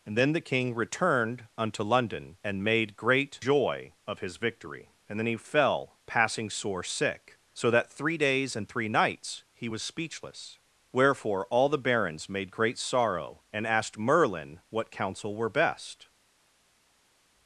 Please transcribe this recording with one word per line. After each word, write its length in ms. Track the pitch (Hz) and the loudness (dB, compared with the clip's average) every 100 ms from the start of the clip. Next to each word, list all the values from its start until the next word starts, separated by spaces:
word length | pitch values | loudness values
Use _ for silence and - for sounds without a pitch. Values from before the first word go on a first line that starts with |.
And 120 | - 107 | -2 2
then 140 | 135 | 4
the 80 | 160 | 2
king 320 | - 135 127 | 0 -2 0
returned 720 | 117 107 - 180 135 113 123 110 - | -2 -2 0 2 4 2 -4 -12 -4
unto 260 | 110 - | -4 -2
London, 540 | 104 123 113 82 69 78 | 2 2 2 -6 -10 -8
and 200 | 104 98 | -6 -2
made 340 | 104 113 110 101 | 2 2 0 -2
great 400 | 110 131 143 - | 2 2 0 -4
joy 540 | 123 143 98 69 65 _ - | 2 2 2 -2 -10 _ -10
of 120 | 101 | -8
his 180 | 98 87 | -8 -4
victory. 520 | 117 - 82 69 - _ - | -4 -4 -16 -16 -18 _ -10
And 120 | 107 | -4
then 80 | 113 | -2
he 100 | 117 | -4
fell 600 | - 151 127 80 67 _ - | 0 2 4 2 -4 _ -2
passing 420 | 120 110 - 107 | 2 2 2 -6
sore 340 | - 107 92 | -4 -4 -4
sick, 540 | - - 139 - - - _ | -4 -2 -2 -2 -14 -20 _
so 160 | - 120 | 0 4
that 200 | 117 - | 4 2
three 260 | - 147 165 | -4 -4 0
days 380 | 143 135 135 | 2 2 0
and 120 | 117 98 | -4 -4
three 220 | 123 107 | -4 0
nights 540 | 131 175 82 - - _ | 2 2 0 -12 -14 _
he 160 | _ 117 | _ -8
was 140 | 110 | -6
speechless: 760 | - - 160 - - - - - _ _ _ | -8 -8 -10 -10 -14 -14 -18 -20 _ _ _
wherefore 540 | 123 135 135 110 95 - | 4 4 4 -2 -2 2
all 200 | 120 143 | 2 4
the 160 | 147 | 2
barons 460 | 127 120 92 78 - | 2 2 0 -4 -6
made 200 | 98 95 | -6 -6
great 280 | - 113 127 | 0 0 0
sorrow, 640 | - 127 113 90 64 65 _ | -2 2 2 0 -6 -14 _
and 140 | 107 113 | -6 0
asked 320 | 110 107 107 | 0 0 -4
Merlin 640 | 113 165 139 85 71 82 _ | 2 4 4 0 -10 -16 _
what 200 | 110 110 | -6 -6
counsel 460 | - 101 95 107 104 | -4 -6 -4 -8 -4
were 140 | 113 | -2
best. 560 | 139 156 - - - - _ _ _ _ _ _ _ _ _ _ _ _ _ | 0 0 -2 -14 -18 -20 _ _ _ _ _ _ _ _ _ _ _ _ _